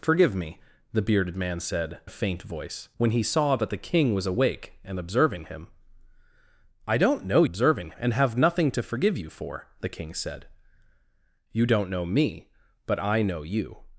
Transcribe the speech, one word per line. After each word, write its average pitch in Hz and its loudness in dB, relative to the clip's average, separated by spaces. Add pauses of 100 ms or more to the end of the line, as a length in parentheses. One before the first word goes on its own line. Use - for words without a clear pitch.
"Forgive 160 4
me," 85 -4 (340)
the 110 2
bearded 98 2
man 90 -4
said 85 -4
a - -16
faint 92 -4
voice, 80 -10 (100)
when 120 4
he 113 2
saw 143 2
that 110 -2
the 101 -4
King 143 2
was 95 0
awake 95 0 (100)
and 92 -6
observing 92 0
him. 80 -12 (1200)
"I 113 0
don't 240 2
know 123 4
observing 104 0
and 120 0
have 120 2
nothing 156 4
to 120 -2
forgive 147 0
you 78 -8
for," - -10 (140)
the 95 -4
King 78 -10
said. - -8 (1040)
"You 117 2
don't 104 2
know 90 -2
me, 95 0 (360)
but - 0
I 104 0
know 90 -2
you. 85 -4 (180)